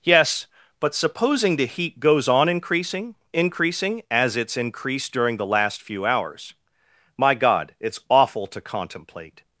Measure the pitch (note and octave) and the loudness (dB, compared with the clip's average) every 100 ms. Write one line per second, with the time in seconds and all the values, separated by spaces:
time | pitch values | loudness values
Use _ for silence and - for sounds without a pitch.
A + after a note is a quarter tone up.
0 | - E3+ D3 - - _ _ _ D3 - | 8 6 6 -2 -10 _ _ _ -4 -2
1 | D#3+ - B3 C#4+ G3+ D3+ B2 - E3+ - | -4 0 0 2 0 0 -2 -2 -6 0
2 | D3+ D3+ C3 B2+ D#3+ F3 - F3 F3 F#3+ | 2 4 4 2 2 0 -2 -4 -4 -8
3 | A#3 A3 _ E3 F3 E3+ E3+ E3+ F#3+ A3+ | -10 -16 _ -2 -2 0 -4 -2 -6 -6
4 | - A#2 B2+ A2+ A2+ C3 A#2+ - C3+ C3 | -2 0 0 -2 -4 -4 -6 -6 -8 -6
5 | - B2+ A#2+ A2+ G2 G#2 G#2 - - G2+ | -6 -2 -2 -2 0 0 0 -4 -10 -4
6 | G#2 B2 E2 D2 - _ _ _ _ _ | -2 -2 -4 -12 -20 _ _ _ _ _
7 | _ - C3+ B2 B2 F#2 D2+ _ A2 - | _ 0 2 4 2 2 -2 _ -10 -10
8 | _ C3 B2+ A2 G2 G#2 - G#2+ F2 F2 | _ 4 4 0 -10 -12 -8 -8 -8 -12
9 | D#2 F2 E2 _ _ _ | -16 -18 -18 _ _ _